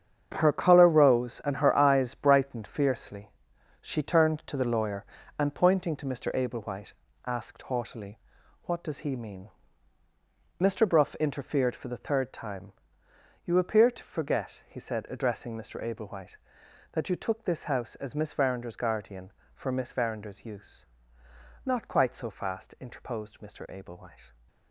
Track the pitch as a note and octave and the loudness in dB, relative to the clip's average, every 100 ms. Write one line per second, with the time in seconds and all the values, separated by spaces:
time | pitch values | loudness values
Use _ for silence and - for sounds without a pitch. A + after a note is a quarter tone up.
0 | _ _ _ - D#3 - - F3+ F3 D#3 | _ _ _ 0 0 2 8 10 10 8
1 | C#3+ A#2+ B2 - C#3+ C3+ C#3+ - C#3+ C#3 | 8 6 2 -4 -4 2 2 4 4 4
2 | B2+ - C#3+ C#3 C3 A#2+ G#2 - C#3 B2+ | 2 0 4 4 4 -8 -8 -2 0 0
3 | - G2+ G#2 _ _ _ _ _ - - | -6 -10 -14 _ _ _ _ _ -4 -4
4 | - E3+ D#3+ D#3 - C3+ A#2+ A#2 G#2+ G2+ | 2 4 4 2 -4 -2 0 0 0 -4
5 | - - - - D3 - F#3 F#3+ F3 D3+ | -10 -20 -16 -2 -2 4 4 4 -2 -4
6 | C#3 B2+ - - B2 A#2+ G#2 G2 G2+ - | -4 -4 -2 -2 -2 -4 -6 -8 -10 -20
7 | _ _ - A#2+ - - - B2 A#2 A#2+ | _ _ -6 -6 -6 -16 -4 -4 -4 -8
8 | G2+ G#2+ _ _ _ _ - E3+ - C#3 | -10 -12 _ _ _ _ -6 -6 -4 -6
9 | D3 B2+ A2+ F#2+ G2+ _ _ _ _ _ | -4 -6 -8 -10 -14 _ _ _ _ _
10 | _ _ _ _ _ _ F#3+ - F3+ E3 | _ _ _ _ _ _ 0 2 4 4
11 | C#3+ - D#3 C#3+ - C#3+ B2+ - B2 A#2+ | 2 0 -2 -2 -2 0 0 -2 -10 -10
12 | - C#3 B2+ - A2 G2 G2 _ _ _ | -2 -2 -2 -8 -8 -8 -12 _ _ _
13 | _ _ _ _ - F3 F3+ G#3+ A#3+ A#3+ | _ _ _ _ 0 0 4 6 6 4
14 | - - C#3+ B2 F#2+ - _ B2+ - A#2 | -6 -6 0 0 -2 -16 _ -12 -4 -4
15 | - B2 B2+ A2+ A#2+ A2+ G#2+ - A#2 A2+ | -4 -2 0 0 -6 -8 -8 -6 -6 -6
16 | G#2 G2 F#2 - _ _ - - _ - | -8 -10 -12 -18 _ _ -20 -20 _ -6
17 | D3+ F3+ - A3 - E3 - C3 A#2+ - | -2 -4 -2 -2 -2 -4 -2 -4 -4 -8
18 | C3+ C#3+ D#3 - C3+ B2 A#2+ - A#2 A2 | -6 -4 -2 0 0 0 -6 -4 -2 -2
19 | - F#2+ F#2+ _ _ _ C3+ B2+ B2 - | -6 -12 -14 _ _ _ -4 -2 -4 -2
20 | A#2 A2 G#2 F#2+ A2+ G2+ - - - _ | -2 -4 -10 -10 -12 -12 -14 -20 -20 _
21 | _ _ - - - - C4 B3 - E3 | _ _ -20 -20 -20 -10 -4 -4 0 2
22 | C3 - A#2 - G2 F#2+ - - B2+ - | 2 0 -8 -6 -6 -6 -10 -14 -14 -14
23 | - A#2 G#2+ - G#2 - - F#2 G2 F2 | -8 -6 -6 -12 -14 -12 -12 -12 -12 -16
24 | F2+ - - _ _ _ _ | -16 -20 -20 _ _ _ _